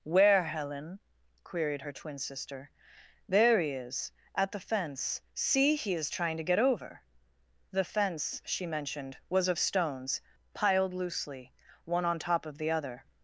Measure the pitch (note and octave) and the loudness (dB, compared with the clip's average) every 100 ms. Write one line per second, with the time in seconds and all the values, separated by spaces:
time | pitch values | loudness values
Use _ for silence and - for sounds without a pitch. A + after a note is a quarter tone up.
0 | D#3 F3 G3+ G3 E3 D#3+ C#3+ C#3+ D#3 G3 | 4 6 8 6 4 -4 -4 -6 -8 -12
1 | _ _ _ _ - F3+ D3+ C#3+ D3 C#3+ | _ _ _ _ -6 -2 0 -2 -6 -8
2 | D#3+ C#3+ - C#3 - C3+ C#3+ _ - - | -8 -6 -8 -8 -8 -10 -12 _ -20 -20
3 | - - - F#3+ A#3 A3 D#3 C3+ B2 - | -20 -20 0 4 6 4 2 -2 -6 -8
4 | - _ _ - G3 G3 - G#3+ D#3+ C#3 | -8 _ _ -2 -2 -2 -2 -2 -2 -4
5 | - - _ - - C4+ C#4 D4+ G#3 E3+ | -6 -6 _ -6 0 2 4 2 0 -2
6 | D3+ - E3+ D#3+ D#3+ F3+ C4 G3 C3 - | -2 -2 -2 -2 2 4 4 2 -4 -14
7 | _ - _ _ _ _ _ F#3+ F3+ G#3 | _ -20 _ _ _ _ _ -2 0 0
8 | G3+ D#3+ - - - - F3 D#3 C#3+ D3 | 0 -2 -6 -8 -6 -4 -2 -4 -4 -6
9 | C3+ C3+ _ F#3 F3+ E3+ - F#3+ D#3+ C3+ | -8 -12 _ 2 2 0 0 2 0 -2
10 | C3 - _ _ _ - G3+ F#3+ F#3+ F3+ | -6 -8 _ _ _ 0 2 4 2 0
11 | F3+ - - C3 B2+ _ - - - F3 | -4 -4 -6 -10 -12 _ -20 -18 -4 0
12 | F3 E3+ F3 E3+ D#3 D3 D#3 D#3+ C#3+ B2 | 0 0 0 0 0 -4 -2 0 -2 -10
13 | - _ | -16 _